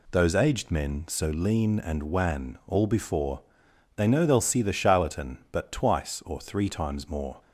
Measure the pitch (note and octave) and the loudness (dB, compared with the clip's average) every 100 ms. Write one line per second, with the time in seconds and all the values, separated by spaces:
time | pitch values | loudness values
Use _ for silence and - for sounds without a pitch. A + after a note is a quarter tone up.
0 | - F2+ E2+ F#2+ D3 B2+ - D#2+ C#2+ C#2+ | 0 2 4 4 2 0 -2 -2 -2 -4
1 | E2 - D#2+ D#2 F#2+ A2+ A2 G#2+ - D#2 | -6 -4 -2 0 0 2 2 0 -2 -4
2 | D2+ F#2 F2+ C#2+ C2 - - F#2+ G#2+ A2 | -2 0 0 -2 -6 -12 -2 0 2 0
3 | - E2+ C#2 C2+ _ _ _ _ _ - | 0 -2 -2 -6 _ _ _ _ _ 0
4 | G#2 C#3+ E3+ B2+ - B2+ G2+ - G#2 F#2 | 2 4 4 4 4 0 0 2 4 6
5 | D#2 - C2+ C2 _ E2+ - - B2+ D2+ | 4 -4 -10 -12 _ -6 -6 -2 0 0
6 | - - - D2 - G2+ G2 - D2+ C#2+ | -2 -12 -10 -10 -6 -4 -4 -4 -6 -6
7 | D2 D2 C#2 - _ | -8 -8 -8 -10 _